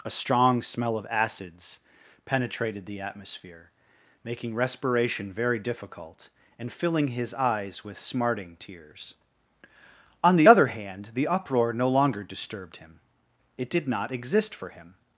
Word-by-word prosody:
A - - -7
strong 125 0 +3
smell 115 -1 -2
of 105 - -8
acids 95 -6 -3 0.5
penetrated 115 -6 -3
the 100 -1 -10
atmosphere, 90 -4 -11 0.5
making 120 -1 -7
respiration 120 -4 -1
very 120 +4 -1
difficult, 120 +3 -10 0.3
and 120 +1 -9
filling 165 -4 0
his 120 -1 -5
eyes 110 -8 -2
with 105 -1 -13
smarting 120 -9 -3
tears. 85 -6 -14 1.1
On 175 +1 +8
the 160 +4 +9
other 230 - +11
hand, 105 -2 -10
the 140 +4 0
uproar 130 -10 +1
no 125 +3 +1
longer 135 -5 +2
disturbed 95 -1 -10
him, 80 +1 -23 0.6
it 125 -1 -6
did 170 -6 -1
not 125 +1 -3
exist 205 - 0
for 95 - -11
him. 85 +1 -21
115 Hz, 140 wpm, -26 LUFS, 100-125 Hz, 1.1 s, other